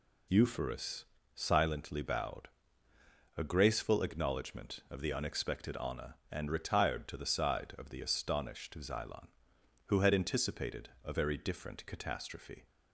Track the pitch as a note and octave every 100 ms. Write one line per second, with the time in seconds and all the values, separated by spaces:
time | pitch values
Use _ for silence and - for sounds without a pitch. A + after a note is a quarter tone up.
0 | _ _ _ F#2+ A#2+ - C#2 A#1 - -
1 | - _ _ - - E2 D#2+ D2+ - D2+
2 | C2+ A#1 G#1+ - - _ _ _ _ _
3 | - _ _ - D2+ F2 G#2+ G#2+ - G#2+
4 | F2+ D#2+ C#2+ C2 - - A1 - _ C#2
5 | D2+ C#2 D2 - - C#2 - C2 B1+ B1+
6 | B1 - _ D#2 D2 D#2 - G#2 F#2 A#1+
7 | - C2+ C#2+ - D2+ C2 - - C#2 C2
8 | C2 - - D2 C2 A1 - D#2 C#2+ A#1+
9 | G#1+ - - _ _ _ _ _ - G2
10 | G2 F#2+ F2+ B2 - - A#1+ A1+ A1+ -
11 | - D2 D2+ D2 - F2 - - - -
12 | - A1 - - - - - _ _